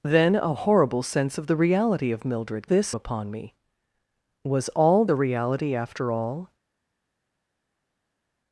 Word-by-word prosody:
Then 165 Hz, +5 st, +4 dB
a 170 Hz, -7 st, 0 dB
horrible 140 Hz, -10 st, +2 dB
sense 140 Hz, +1 st, -2 dB
of 160 Hz, -3 st, -7 dB
the 165 Hz, -, +2 dB
reality 175 Hz, -, +1 dB
of 115 Hz, +1 st, -7 dB
Mildred 115 Hz, -3 st, -6 dB
this 190 Hz, -, +1 dB
upon 110 Hz, -2 st, -7 dB
me. 110 Hz, +1 st, -12 dB, 0.9 s
Was 135 Hz, -2 st, -2 dB
all 170 Hz, +8 st, +4 dB
a 155 Hz, -, +4 dB
reality 135 Hz, +1 st, -1 dB
after 120 Hz, +1 st, -5 dB
all? 120 Hz, +11 st, -5 dB
135 Hz, 125 wpm, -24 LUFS, 120-165 Hz, 0.9 s, Then